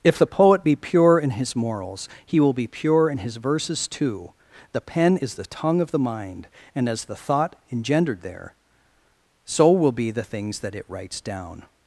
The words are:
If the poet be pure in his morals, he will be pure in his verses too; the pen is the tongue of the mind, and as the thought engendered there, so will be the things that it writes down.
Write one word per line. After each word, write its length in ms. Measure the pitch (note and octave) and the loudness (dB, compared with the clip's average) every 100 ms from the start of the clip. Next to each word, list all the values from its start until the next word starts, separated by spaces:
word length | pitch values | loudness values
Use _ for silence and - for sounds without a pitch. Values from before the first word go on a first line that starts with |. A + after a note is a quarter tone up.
If 140 | E3+ - | 4 4
the 100 | D#3+ | 0
poet 360 | - G3 F#3+ | 6 6 6
be 120 | D#3 | 2
pure 440 | C#3+ - F3 E3+ E3+ | 0 2 4 6 6
in 120 | D3 | 2
his 240 | A2 B2+ | -4 -4
morals, 540 | A#2+ A2+ G#2+ F#2 G2 - - | -4 -4 -4 -8 -12 -14 -18
he 140 | _ D#3+ | _ 2
will 140 | C#3+ | 4
be 120 | B2+ | 2
pure 440 | A#2 - D#3 D#3+ D#3+ | -6 -4 2 2 2
in 100 | C#3 | -2
his 160 | A2 | -8
verses 520 | A2+ B2+ D#3 - D#3 - | -6 -4 -4 -4 -6 -8
too; 440 | - C#3+ G2 F2 _ _ - - | -4 -4 -4 -12 _ _ -20 -8
the 100 | B2 | -8
pen 360 | - E3+ E3+ F#3 | -4 2 4 2
is 180 | B2 | -2
the 100 | - | -8
tongue 380 | F#2+ - D#3 E3+ | -14 -6 -2 0
of 100 | E3 | 0
the 60 | D3+ | -2
mind, 500 | B2+ A2 G2 F2 E2+ _ - | -2 -4 -10 -14 -18 _ -10
and 140 | C#3+ A#2+ | -4 -2
as 160 | A2+ | -4
the 120 | - G#2 | -8 -12
thought 400 | - C#3+ E3 - _ | -2 0 0 -6 _
engendered 520 | A#2+ A2+ D3+ E3+ G2+ | -8 0 2 2 -2
there, 320 | F#2 F2 - _ _ _ _ _ _ _ _ _ | -10 -14 -18 _ _ _ _ _ _ _ _ _
so 260 | - - D#3+ | -8 4 4
will 220 | F#3 D3+ | 6 2
be 180 | A#2 A2+ | 0 -4
the 140 | A2 | -4
things 380 | G#2+ G#2+ G#2 G#2 | -8 -8 -6 -6
that 160 | G2+ G2 | -8 -10
it 100 | - | -12
writes 320 | F#2 F#2+ - | -12 -12 -12
down. 440 | - F#2+ F2 E2+ - _ | -10 -10 -12 -16 -20 _